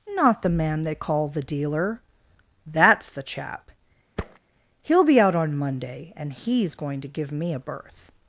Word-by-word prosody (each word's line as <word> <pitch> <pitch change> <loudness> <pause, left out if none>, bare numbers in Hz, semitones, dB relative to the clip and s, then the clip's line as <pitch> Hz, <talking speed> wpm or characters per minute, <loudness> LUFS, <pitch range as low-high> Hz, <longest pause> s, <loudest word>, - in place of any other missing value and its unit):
'Not 300 - +3
the 185 - 0
man 160 -2 -1
they 155 -1 -4
call 150 0 -2
the 145 0 -6
dealer?' 155 - -3 0.6
'That's - - +5
the - - -10
chap. - - -10 1.1
He'll 350 +4 +5
be 300 -5 +7
out 195 -5 +5
on 160 -3 -1
Monday, 135 +2 -7
and 150 -3 -9
he's 220 - -1
going 140 -2 -7
to 140 - -11
give 150 0 -7
me 160 +3 -4
a - - -6
berth. 125 - -14
155 Hz, 165 wpm, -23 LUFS, 145-190 Hz, 1.1 s, be